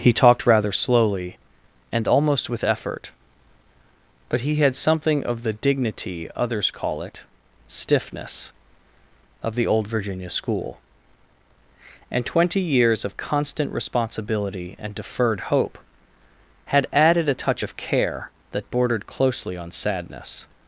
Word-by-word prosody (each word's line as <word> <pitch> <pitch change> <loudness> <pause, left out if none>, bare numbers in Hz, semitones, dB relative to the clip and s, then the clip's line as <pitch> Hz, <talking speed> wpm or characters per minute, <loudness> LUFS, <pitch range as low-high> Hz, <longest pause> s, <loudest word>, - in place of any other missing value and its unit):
He 120 - +6
talked 120 0 +6
rather 110 -3 +5
slowly 100 -5 +1 0.6
and 115 -1 0
almost 145 -4 +3
with 120 -2 -5
effort, - - -2 1.2
but 120 - 0
he 150 +4 -1
had 140 -4 +3
something 155 0 +3
of 120 -1 -3
the 110 -2 -1
dignity 110 - -2
others 115 -5 +1
call - - -4
it - - -11 0.4
stiffness - - 0 0.9
of 115 - -3
the 120 0 0
old 110 -1 +2
Virginia 100 -5 -5
school, - - -3 1.3
and 120 -1 -1
twenty 175 +6 +2
years 120 - +3
of 100 - -6
constant 145 0 0
responsibility 105 -5 -2
and 105 -1 -8
deferred 115 -5 -1
hope - - +1 0.9
had 140 -1 +3
added 160 +1 +5
a 140 - +2
touch - - -1
of - - -5
care - - -2 0.2
that - - -5
bordered 120 -4 0
closely 125 -8 -1
on 85 -1 -9
sadness. - - -2
120 Hz, 130 wpm, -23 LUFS, 105-140 Hz, 1.3 s, He